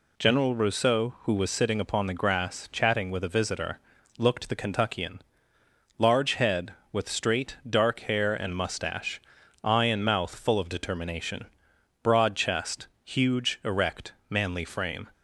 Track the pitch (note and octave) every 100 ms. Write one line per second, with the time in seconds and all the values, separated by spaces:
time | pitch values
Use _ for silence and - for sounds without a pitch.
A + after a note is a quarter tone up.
0 | _ _ A2+ C3 C3 A#2 G#2+ - C3 A2+
1 | A#2 - - G2+ F#2+ - A#2 G#2+ F#2 G#2+
2 | G2 F2+ G#2 F#2 F2+ - - - A#2 A#2
3 | F#2 F#2 F2+ A2 G#2+ F2+ E2 E2+ _ _
4 | _ - A#2 - - A2+ G#2 F#2+ A2 -
5 | E2+ G2+ _ _ _ _ _ _ _ -
6 | A2+ B2 C#3 - A#2+ F2+ F2+ - _ G#2
7 | - - A#2 A#2 C3+ - A#2+ G#2+ A2+ -
8 | - G#2+ G#2 G#2+ G2 F2+ F2+ - E2+ F2
9 | - - _ - - _ G#2+ A2+ A#2 G#2+
10 | G#2+ G2+ E2+ - - G#2+ E2+ F2+ - F2+
11 | E2+ E2 - - - _ _ _ _ _
12 | A#2 A2+ A2 G2 - E2+ - - - _
13 | - - C3 B2 A#2+ - A2+ G2 E2+ -
14 | - _ _ G#2 G2 F2+ D#2+ - F2+ E2+
15 | G#2+ _